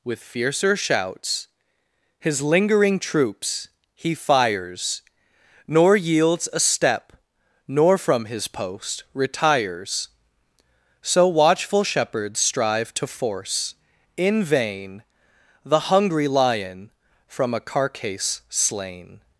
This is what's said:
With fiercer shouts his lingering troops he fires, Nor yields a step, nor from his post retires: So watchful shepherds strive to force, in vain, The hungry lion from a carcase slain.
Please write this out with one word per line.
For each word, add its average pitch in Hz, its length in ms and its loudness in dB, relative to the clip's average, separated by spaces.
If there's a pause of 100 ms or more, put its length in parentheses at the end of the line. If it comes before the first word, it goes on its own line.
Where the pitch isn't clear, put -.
With 117 160 -6
fiercer 139 560 -2
shouts - 720 -4 (720)
his 147 220 -2
lingering 196 580 4
troops - 680 -2 (240)
he 170 200 -4
fires, 104 880 0 (640)
Nor 170 300 6
yields 165 560 2
a 143 80 -4
step, - 540 0 (540)
nor 156 280 6
from 127 300 0
his 107 220 -8
post - 560 -10 (100)
retires: 131 960 -2 (920)
So 180 260 4
watchful 180 560 2
shepherds 110 580 -4
strive 113 560 -2
to - 120 -6
force, - 680 -6 (420)
in 202 280 0
vain, 104 580 -2 (640)
The 147 160 2
hungry 175 480 2
lion 104 600 0 (360)
from 120 280 -4
a 110 60 -4
carcase - 880 -4
slain. 95 720 -6 (200)